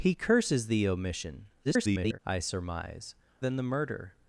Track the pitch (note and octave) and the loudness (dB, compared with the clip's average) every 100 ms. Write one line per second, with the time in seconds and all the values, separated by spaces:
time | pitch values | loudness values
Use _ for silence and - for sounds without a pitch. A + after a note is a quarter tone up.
0 | F#3 F3 - A#3 - C3+ A2 A2 G2+ F#2 | 2 2 4 4 4 0 2 2 2 2
1 | F#2 F2 F2 C#2+ G2+ _ C3+ A#3+ G#2+ G2 | -2 -6 -8 -12 -18 _ 0 2 4 2
2 | F2+ - - F#2+ - F#2+ F2 E2+ E2+ D#2+ | 2 -2 -4 -2 -2 -4 -4 -6 -6 -12
3 | - - _ _ C3 C3 B2+ C#3 D3+ - | -16 -18 _ _ -4 -2 -2 -2 -4 -6
4 | F2+ _ | -10 _